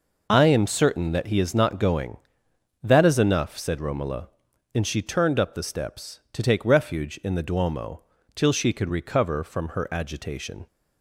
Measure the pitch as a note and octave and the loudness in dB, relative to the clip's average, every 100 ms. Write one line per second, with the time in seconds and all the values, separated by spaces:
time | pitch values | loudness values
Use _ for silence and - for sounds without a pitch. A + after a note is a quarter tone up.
0 | _ _ _ B2+ D#3 B2+ G#2 - D3 - | _ _ _ 6 6 6 2 2 2 2
1 | E2+ E2+ G2+ G#2 F2+ A2+ A2+ F#2+ G2+ D#2+ | -2 -2 0 0 2 2 0 2 0 0
2 | B1 G#1 _ _ _ _ _ _ G#2+ C3 | -4 -12 _ _ _ _ _ _ 4 6
3 | E3+ B2+ G2+ F2+ C#2+ - - C#2+ D2+ C#2+ | 6 4 4 2 0 -6 -6 -4 -4 -4
4 | C#2 B1 - _ _ _ _ A#2+ G#2 A2 | -6 -8 -10 _ _ _ _ -4 -2 -4
5 | - - E3+ B2+ G2 - - - B1+ - | -4 -2 0 0 -2 -4 -8 -8 -8 -10
6 | - - _ - B2 G#2+ A2 D3 - D#2+ | -18 -20 _ -4 0 0 4 2 2 -6
7 | D2 - G2 F2+ D#2+ F2+ F2 D2 A1+ - | -6 -8 -4 -4 -2 -2 -2 -4 -8 -12
8 | _ _ _ - D3 C#3+ B2 - F2 E2+ | _ _ _ -2 0 2 -2 -2 -4 -4
9 | - - F2 D2+ D#2+ - D#2+ - - E2+ | -2 -2 0 -2 -4 -8 -6 -6 -6 -6
10 | D#2 D#2 - C#2 - - F2 _ _ _ | -8 -10 -10 -10 -10 -14 -18 _ _ _